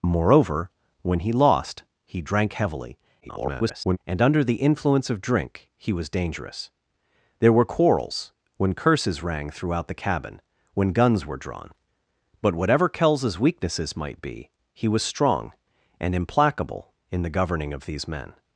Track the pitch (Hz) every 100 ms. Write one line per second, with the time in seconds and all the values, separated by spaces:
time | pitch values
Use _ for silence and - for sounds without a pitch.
0 | 87 85 85 147 107 78 87 _ _ _
1 | 87 90 98 120 143 73 - - _ _
2 | _ 92 76 104 107 - 104 73 60 -
3 | _ _ - - 62 - 110 - 92 92
4 | - 90 123 151 120 117 143 151 147 139
5 | - 107 - 120 64 - _ _ - 87
6 | 78 92 87 76 58 - - _ _ _
7 | _ _ _ _ 113 113 117 - 170 87
8 | 60 - - _ _ _ 95 90 160 156
9 | 107 78 85 78 73 - 90 85 82 -
10 | 104 85 57 50 _ _ _ - 98 87
11 | 120 107 76 65 67 50 50 _ _ _
12 | _ _ _ _ 107 82 92 139 175 -
13 | 160 147 127 85 139 - 87 - 78 -
14 | 73 - 69 57 - _ _ _ 113 110
15 | - - 143 80 57 _ _ _ _ _
16 | 87 90 87 - 147 - 78 50 - _
17 | _ 90 85 92 90 85 73 71 - 73
18 | - 76 50 - _